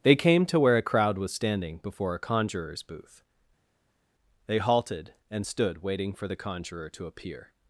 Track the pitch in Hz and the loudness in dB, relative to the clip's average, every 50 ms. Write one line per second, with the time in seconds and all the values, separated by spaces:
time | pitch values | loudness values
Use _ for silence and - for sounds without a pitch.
0 | _ 131 147 143 - 170 165 180 185 175 - 160 143 127 120 117 - - - 113 | _ 6 6 8 8 6 6 6 4 4 4 4 6 6 6 4 2 2 2 2
1 | 107 104 101 95 98 95 - - - 107 107 98 90 80 80 82 - 101 - - | 4 2 0 -2 -4 -6 -4 -2 -2 0 0 -2 -4 -6 -8 -8 -10 -12 -6 -4
2 | 101 92 87 87 - - 117 113 107 104 - 90 82 78 76 - - - 82 - | -4 -4 -4 -6 -4 -2 0 0 0 -2 -4 -6 -8 -8 -10 -12 -12 -12 -14 -14
3 | - _ - - _ _ _ _ _ _ _ _ _ _ _ _ _ _ _ _ | -14 _ -20 -20 _ _ _ _ _ _ _ _ _ _ _ _ _ _ _ _
4 | _ _ _ _ _ _ _ _ _ - 110 110 95 120 120 120 - - 101 80 | _ _ _ _ _ _ _ _ _ -2 -2 0 2 2 2 2 2 -2 -8 -10
5 | 80 - _ _ _ _ 107 104 101 - - - 117 95 80 - 87 98 98 95 | -10 -16 _ _ _ _ -6 -6 -6 -6 -2 0 0 0 -2 -4 -4 -4 -4 -2
6 | 98 101 95 - 104 95 92 - - 104 90 90 85 - 87 85 78 78 - - | -4 -6 -6 -8 -8 -8 -8 -8 -8 -8 -8 -8 -10 -10 -12 -12 -12 -14 -12 -12
7 | 87 82 _ - - 95 76 62 - _ _ _ _ | -12 -12 _ -12 -12 -12 -12 -12 -16 _ _ _ _